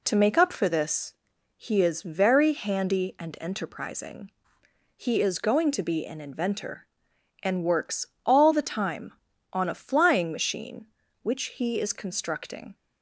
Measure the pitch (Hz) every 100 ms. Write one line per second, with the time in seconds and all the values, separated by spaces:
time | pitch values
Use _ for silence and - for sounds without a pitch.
0 | - 208 208 214 359 - 185 160 151 -
1 | - _ _ _ _ _ - 208 175 156
2 | 175 160 202 269 311 285 208 196 190 190
3 | 185 - 165 - 170 202 - - 139 -
4 | 76 - 196 _ _ _ _ _ _ _
5 | - 220 196 175 214 277 320 277 170 160
6 | - 156 147 165 185 202 - - _ _
7 | _ _ _ _ 190 185 170 170 - -
8 | - _ - 269 311 302 285 - 190 151
9 | - _ _ _ _ 185 180 - - 277
10 | 349 233 170 151 - - - - 220 _
11 | _ _ 202 254 - - 240 233 208 -
12 | 190 - - 156 - - - - _ _